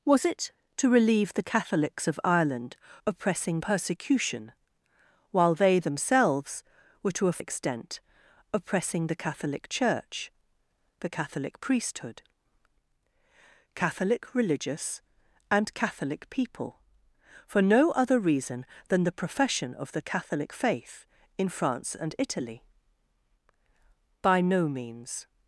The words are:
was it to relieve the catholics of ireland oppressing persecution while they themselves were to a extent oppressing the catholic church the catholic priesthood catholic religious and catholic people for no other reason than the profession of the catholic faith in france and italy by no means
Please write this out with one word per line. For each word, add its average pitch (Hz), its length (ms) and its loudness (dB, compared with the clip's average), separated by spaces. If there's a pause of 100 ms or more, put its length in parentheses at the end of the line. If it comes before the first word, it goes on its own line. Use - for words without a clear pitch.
was 285 220 6
it - 260 -4 (260)
to 269 120 2
relieve 226 460 6
the 196 80 0
catholics - 640 0
of 160 160 -2
ireland 143 520 2 (300)
oppressing 175 540 -2
persecution 175 920 -2 (800)
while 175 220 4
they 185 260 4
themselves 151 800 0 (400)
were 185 140 -2
to 196 120 2
a 175 120 -2
extent - 640 -8 (520)
oppressing 175 540 -2
the 160 100 -4
catholic - 540 -8
church - 600 -2 (680)
the 175 100 -6
catholic - 500 -6
priesthood - 640 -4 (1500)
catholic 190 580 -2
religious 160 680 -2 (500)
and 208 240 2
catholic - 560 -6
people - 480 -6 (680)
for 202 160 2
no 240 300 6
other 254 260 2
reason 139 480 0 (220)
than 180 160 2
the 175 80 2
profession - 640 -2
of - 160 -10
the 156 100 -4
catholic - 500 -4
faith - 540 -4 (320)
in 190 120 0
france - 440 -4
and 160 240 -6
italy 120 460 -6 (1600)
by 185 180 6
no 180 260 4
means 120 600 -8 (200)